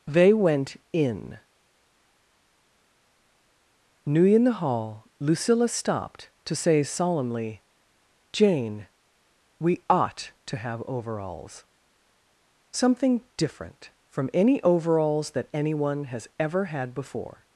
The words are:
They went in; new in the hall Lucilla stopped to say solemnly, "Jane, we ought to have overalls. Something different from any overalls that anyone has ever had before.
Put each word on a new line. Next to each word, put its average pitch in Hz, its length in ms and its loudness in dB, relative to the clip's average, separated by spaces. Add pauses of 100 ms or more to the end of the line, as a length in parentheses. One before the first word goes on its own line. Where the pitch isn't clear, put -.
They 175 260 6
went 156 440 0 (140)
in; 117 480 -2 (2750)
new 156 200 4
in 214 180 6
the 247 100 2
hall 113 520 -4 (140)
Lucilla 233 480 2
stopped - 640 -6 (160)
to 160 100 -6
say 151 280 2
solemnly, 123 800 -4 (720)
"Jane, 117 560 2 (720)
we 175 300 0
ought 139 420 0 (140)
to - 120 -8
have 117 260 -8
overalls. 104 840 -10 (1080)
Something 247 520 0 (120)
different - 540 -8 (180)
from - 260 -4
any 233 300 4
overalls 160 680 2
that - 220 -4
anyone 147 520 -2
has 120 220 -10 (120)
ever 170 260 -2
had 131 300 -6
before. - 500 -10 (100)